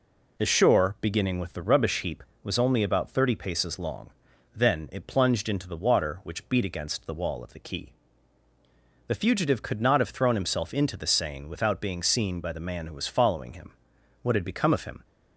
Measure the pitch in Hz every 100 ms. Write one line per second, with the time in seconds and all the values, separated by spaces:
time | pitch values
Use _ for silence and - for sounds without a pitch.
0 | _ _ _ _ 107 - 180 107 92 -
1 | 110 104 98 90 87 87 87 139 120 -
2 | 90 76 - _ 107 101 127 127 101 95
3 | - - 131 104 98 87 87 78 85 55
4 | 53 _ _ _ _ 101 117 80 76 95
5 | - 135 127 117 - 98 90 87 104 113
6 | 78 87 85 82 - 123 98 80 76 -
7 | - 80 87 65 60 - - 90 - _
8 | _ _ _ _ _ _ _ _ _ _
9 | - 113 214 214 147 120 - 107 123 143
10 | 110 - 127 110 92 90 82 139 143 -
11 | - - 80 69 73 85 110 95 101 87
12 | - - 101 90 85 80 87 87 80 71
13 | - - 117 82 62 - - - _ _
14 | _ _ 120 113 85 - 160 139 - -
15 | - _ _